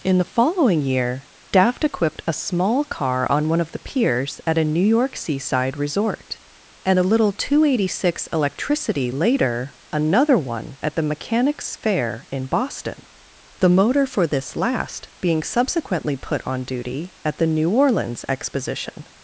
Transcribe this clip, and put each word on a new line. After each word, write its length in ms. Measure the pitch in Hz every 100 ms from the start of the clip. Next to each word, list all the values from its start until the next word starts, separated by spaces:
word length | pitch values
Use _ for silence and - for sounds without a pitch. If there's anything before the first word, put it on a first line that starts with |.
In 140 | 196 185
the 80 |
following 560 | 175 - 269 381 262 160
year 460 | 139 131 123 131 - - -
Daft 320 | 185 214 -
equipped 400 | 302 - 156 -
a 80 | -
small 500 | - - 175 190 254
car 480 | 294 - 135 127 127
on 180 | 147 156
one 120 | 165
of 100 | 160
the 60 | -
piers 640 | - 269 196 120 139 - -
at 100 | 160
a 80 |
New 200 | 151 156
York 300 | 202 226 262
seaside 600 | - - 139 - 131 131 143
resort, 640 | 147 196 214 - - - - - - -
and 140 | 185 185
a 60 |
little 280 | 185 220 214
two 280 | 196 - 294
hundred 140 | 302
eighty 360 | 247 185 - 180
six 180 | 170 -
ELECTRICITY 760 | 160 143 - - 196 - 151 123
later 640 | 131 190 269 131 120 131 - -
another 460 | 151 156 196 302 226
one 400 | 120 117 113 131
at 140 | 151 -
the 60 |
Mechanics' 760 | 151 151 - 226 262 294 - -
Fair 500 | 220 180 117 113 -
in 140 | 135 131
Boston, 580 | 180 277 - - - - - - - - -
the 100 | 180
motor 380 | 180 214 277 269
for 200 | - 165
this 300 | 139 - 147
last 540 | 202 262 - - - -
being 220 | 175 160
subsequently 720 | - 233 247 339 - 170 - 139
put 240 | - 147 -
on 180 | 131
duty 480 | 127 127 123 131 180 -
at 140 | 151 -
the 100 | 165
New 220 | 156 156
Orleans 560 | 226 285 196 104 120 -
Exposition. 800 | 135 - 139 139 131 - - - -